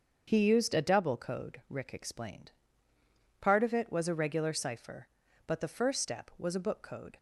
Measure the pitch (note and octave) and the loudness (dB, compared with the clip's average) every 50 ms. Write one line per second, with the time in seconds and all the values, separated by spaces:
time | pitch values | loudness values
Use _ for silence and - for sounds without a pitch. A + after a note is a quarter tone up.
0 | _ _ _ _ _ - A3 G#3+ G#3 G#3 A3 A#3 A3+ - - D#3+ C#3+ - F#3 G#3 | _ _ _ _ _ 2 4 4 6 6 6 6 4 4 0 0 4 4 4 4
1 | F3+ D3+ B2 - - - B2 B2 - - - - _ _ C3+ C3+ B2 - - - | 4 0 -4 -4 -4 -8 -6 -6 -8 -10 -14 -16 _ _ -10 -10 -8 -10 -14 -12
2 | - - - - A#2 G#2 - - D2 - _ _ _ _ _ _ _ _ _ _ | -12 -12 -10 -10 -12 -12 -12 -16 -20 -20 _ _ _ _ _ _ _ _ _ _
3 | _ _ _ _ _ _ _ _ - G3+ G3 G#3+ A#3 A#3 A#3 A#3 A3 - - E3+ | _ _ _ _ _ _ _ _ 4 4 6 6 4 2 2 -2 -2 0 -2 -2
4 | E3 F3 E3+ D#3+ D#3 D3 D3 D#3+ D#3 D#3+ D3+ - - C3+ A#2 - - - - C3+ | 0 0 0 0 0 0 0 0 0 0 -2 -2 -4 -4 -6 -8 -10 -14 -14 -14
5 | B2 _ _ _ _ _ _ _ _ - D#3+ - - D3+ - - A#3 C4 C4+ - | -16 _ _ _ _ _ _ _ _ -6 -4 -4 -4 -6 -2 0 0 0 2 0
6 | - - A#2 - - - - - - F3 F3 F#3+ F3 G#3+ - - - - B2+ A#2 | -4 -4 -6 -8 -8 -18 -14 -6 -4 -4 -4 -2 -2 -4 -4 -4 -8 -12 -12 -12
7 | - - - _ | -12 -14 -16 _